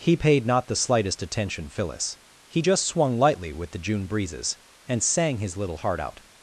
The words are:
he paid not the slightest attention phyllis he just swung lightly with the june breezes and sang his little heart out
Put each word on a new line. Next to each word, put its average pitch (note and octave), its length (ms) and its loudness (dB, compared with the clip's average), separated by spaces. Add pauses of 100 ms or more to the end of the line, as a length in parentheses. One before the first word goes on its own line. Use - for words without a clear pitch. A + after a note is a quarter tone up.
he E3+ 160 4
paid C#3+ 300 4
not B2 200 2
the A2 80 -2
slightest G#2+ 460 2
attention F#2 460 -4
phyllis D#2 500 -6 (300)
he E3 160 0
just F3+ 240 2
swung C3 340 2
lightly A#2 320 2
with E2 220 -8
the - 60 -6
june G2 280 -2
breezes F2+ 500 -4 (300)
and A#2+ 160 0
sang D#3 360 0
his F#2+ 180 -4
little F2+ 220 -4
heart F2+ 200 -2
out C#2 220 -8 (220)